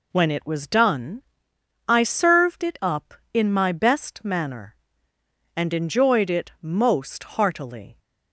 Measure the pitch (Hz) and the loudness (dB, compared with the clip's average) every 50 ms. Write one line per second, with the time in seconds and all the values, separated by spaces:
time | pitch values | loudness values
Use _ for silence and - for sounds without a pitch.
0 | _ _ - 180 170 156 147 143 - 147 160 147 139 - - 220 233 214 151 127 | _ _ 0 2 2 2 0 -4 -4 -6 -6 -6 -6 0 2 4 4 4 2 -2
1 | 120 135 196 262 _ _ _ _ _ _ _ _ _ _ _ _ _ - 233 233 | -6 -10 -12 -14 _ _ _ _ _ _ _ _ _ _ _ _ _ 0 2 2
2 | 233 - - - - 339 339 349 349 349 - _ 330 339 - - - 180 156 151 | 2 0 -2 0 2 4 4 4 4 2 0 _ -6 -6 -4 -4 -4 -2 -2 -4
3 | _ _ - _ _ _ - 226 214 208 202 196 190 185 180 156 220 233 277 294 | _ _ -20 _ _ _ -2 -2 0 2 0 0 0 0 0 2 2 2 2 2
4 | - - _ - - 208 185 175 156 139 127 117 101 107 _ _ _ _ _ _ | -4 -14 _ -12 -6 -4 -4 -4 -4 -6 -8 -10 -12 -16 _ _ _ _ _ _
5 | _ _ _ _ _ _ _ _ _ _ _ 170 170 165 170 165 165 160 - 233 | _ _ _ _ _ _ _ _ _ _ _ -4 -4 -2 -2 -4 -4 -2 0 2
6 | 269 269 254 226 202 180 175 175 - - _ _ - 160 165 202 233 254 196 135 | 4 4 4 2 2 0 -2 -4 -4 -6 _ _ -10 -4 -2 2 2 2 2 0
7 | 135 - - - - - - - 208 185 - - 143 120 123 113 101 - - _ | -2 -8 -16 -16 -16 -10 -2 0 0 0 0 -6 -12 -12 -12 -14 -14 -16 -20 _
8 | _ _ _ _ _ _ | _ _ _ _ _ _